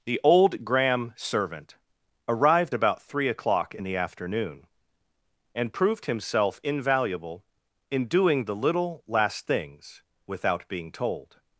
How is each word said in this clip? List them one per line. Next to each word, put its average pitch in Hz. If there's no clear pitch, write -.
The 120
old 175
Graham 123
servant 85
arrived 147
about 107
three 139
o'clock 107
in 104
the 95
afternoon, 90
and 120
proved 214
himself 107
invaluable 120
in 131
doing 160
the 101
little 165
last 110
things 76
without 92
being 82
told. 92